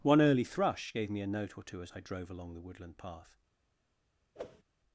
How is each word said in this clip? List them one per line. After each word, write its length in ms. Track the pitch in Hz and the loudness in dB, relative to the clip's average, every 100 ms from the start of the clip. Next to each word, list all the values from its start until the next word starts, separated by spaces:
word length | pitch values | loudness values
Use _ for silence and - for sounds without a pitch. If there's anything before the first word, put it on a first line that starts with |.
One 180 | 143 151 | 8 8
early 240 | 147 131 | 8 6
thrush 520 | 117 - 190 - - | 2 2 0 0 -6
gave 180 | 120 104 | -4 -4
me 100 | 101 | -4
a 60 | 98 | -2
note 320 | 104 101 - | -4 -4 -10
or 60 | |
two 180 | - 92 | -12 -12
as 80 | 87 | -12
I 80 | 95 | -14
drove 300 | 85 92 90 | -10 -10 -8
along 240 | 90 87 | -10 -12
the 60 | 85 | -12
woodland 380 | 90 90 87 - | -14 -14 -16 -14
path. 380 | 92 82 82 _ _ _ _ _ _ _ _ _ _ - - - _ _ _ | -14 -14 -18 _ _ _ _ _ _ _ _ _ _ -14 -14 -14 _ _ _